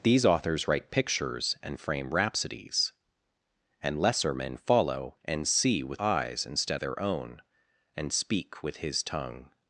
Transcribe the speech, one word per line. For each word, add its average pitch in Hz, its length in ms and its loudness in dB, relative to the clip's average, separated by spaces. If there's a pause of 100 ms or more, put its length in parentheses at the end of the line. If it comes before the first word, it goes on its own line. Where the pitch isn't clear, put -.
These 120 220 6
authors 82 420 4
write 76 240 0
pictures - 720 -2
and 73 160 -8
frame 69 360 -4
rhapsodies, - 800 -2 (880)
and 73 180 -2
lesser 85 340 2
men 65 220 -4
follow 67 600 2 (100)
and 78 200 -2
see 92 380 2
with 67 160 -8
eyes 69 500 -2
instead 71 360 -4
their 69 240 -4
own, 71 400 -4 (540)
and 73 160 -4
speak - 500 -2
with 76 160 -6
his 76 240 -2
tongue." 64 480 -6 (200)